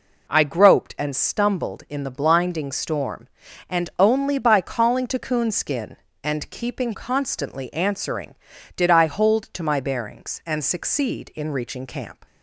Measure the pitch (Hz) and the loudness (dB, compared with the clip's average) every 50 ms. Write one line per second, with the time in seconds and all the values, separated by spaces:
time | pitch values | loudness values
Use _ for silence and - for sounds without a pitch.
0 | _ _ _ _ _ _ - 156 156 139 151 170 202 196 170 127 - - - - | _ _ _ _ _ _ 2 2 2 2 4 8 8 8 8 6 2 -4 -8 -6
1 | 147 143 135 - - - - - 208 208 202 165 131 101 95 - - _ 147 143 | -4 -4 -2 -4 -4 -2 0 2 2 2 2 0 -2 -4 -4 -8 -10 _ -6 -6
2 | 139 135 123 - 139 156 165 170 180 180 170 165 143 139 131 - - - 156 147 | -6 -6 -4 0 4 4 4 4 4 0 -4 -4 -6 -6 -6 -8 -4 -4 -2 -2
3 | 139 110 90 - 127 _ _ _ - - - - - _ 180 175 175 - _ - | -2 -4 -4 -8 -12 _ _ _ -20 -20 -20 -20 -10 _ -2 -2 -2 -2 _ 4
4 | 190 214 254 277 277 277 285 269 220 240 220 196 - - - - 226 240 247 254 | 4 4 6 2 2 0 -2 2 4 4 4 4 2 -2 0 2 2 2 2 0
5 | 254 233 - 254 - - 254 240 233 226 208 - - - 139 120 107 - - _ | -2 -2 -4 -6 -2 -2 0 0 0 0 -2 -4 -4 -4 -4 -4 -6 -8 -12 _
6 | _ _ _ _ - 151 151 156 - - - - 233 240 240 - 254 240 208 - | _ _ _ _ -4 -4 -4 -4 -6 -8 -10 -6 -6 -6 -4 -4 -4 -4 -4 -8
7 | - - 247 277 277 - - - 151 110 - 135 135 - - 156 180 202 202 - | -6 -4 -2 -2 -2 -4 -4 -6 -6 -6 -6 -10 -10 -6 -4 -2 -2 -2 -2 -4
8 | - - 120 101 78 - - _ _ _ - - - - - - 175 175 175 165 | -4 -6 -6 -6 -6 -10 -16 _ _ _ -20 -20 -20 -20 -4 0 4 6 6 6
9 | 165 156 - 190 214 220 220 220 - _ - - 165 156 147 139 131 139 135 127 | 6 2 2 2 2 2 2 2 -2 _ -8 -4 -2 0 0 0 0 -2 -4 -4
10 | 110 107 - - - - - - _ 165 156 151 143 - - - - - - - | -4 -8 -12 -14 -12 -12 -12 -12 _ -4 -4 -4 -2 -4 -4 -4 -4 -4 -2 -2
11 | 285 247 147 113 123 - _ - 151 156 143 135 120 - - 127 131 - - 151 | -2 -2 -2 -4 -8 -10 _ -6 -4 -4 -2 -4 -4 -6 -8 -10 -10 -8 -8 -8
12 | 117 101 - _ - _ _ _ | -8 -10 -14 _ -20 _ _ _